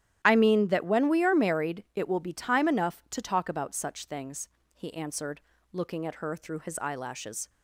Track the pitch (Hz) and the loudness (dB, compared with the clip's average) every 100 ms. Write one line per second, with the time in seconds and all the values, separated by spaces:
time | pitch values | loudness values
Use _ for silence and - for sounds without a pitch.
0 | _ _ 208 226 220 214 202 180 175 220 | _ _ 6 8 8 6 4 0 2 2
1 | 285 330 349 359 196 160 156 170 - - | 4 4 4 4 4 2 0 -4 -8 -6
2 | 156 185 180 - - 247 311 247 180 - | -2 -2 -2 -8 0 2 2 2 0 -4
3 | _ - - 185 175 151 139 - 143 - | _ -10 -2 -2 -2 -6 -6 -6 -8 -10
4 | - 147 135 143 - _ _ _ 170 165 | -10 -8 -8 -10 -14 _ _ _ -12 -8
5 | 151 - 147 147 _ _ _ 180 165 165 | -8 -6 -8 -10 _ _ _ -8 -6 -4
6 | 160 - 156 160 - 156 - 160 143 139 | -6 -6 -8 -8 -8 -8 -8 -6 -6 -6
7 | 127 127 107 113 - _ | -8 -10 -10 -10 -12 _